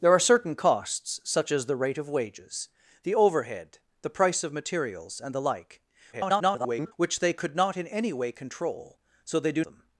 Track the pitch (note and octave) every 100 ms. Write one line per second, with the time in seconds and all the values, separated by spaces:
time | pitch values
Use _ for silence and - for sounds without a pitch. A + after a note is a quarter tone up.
0 | F3 F3+ - A#3+ F3+ D3 F3+ A2 - -
1 | - - - E3 D3+ D3 A#2+ C3 C3 C#3
2 | D3 C#3+ A2 - B1 - - _ _ _
3 | E3+ G#3+ G#3 D#3+ A#2 G2+ D#2+ - _ _
4 | D3+ - F#3 E3+ E3 D3 - F3 C3 F2+
5 | E2 - B2+ C3+ C#3 G#2 - - _ _
6 | - A#2+ F#3 G3 F#3 G3 A#2+ A#2 D#3 -
7 | E3+ - F3 E3 E3 D3+ F#3+ F3+ E3 G#3
8 | A3+ C3 B2 - C3+ - E3 F2+ - _
9 | _ _ - E3 D#3 D3 D#3+ - _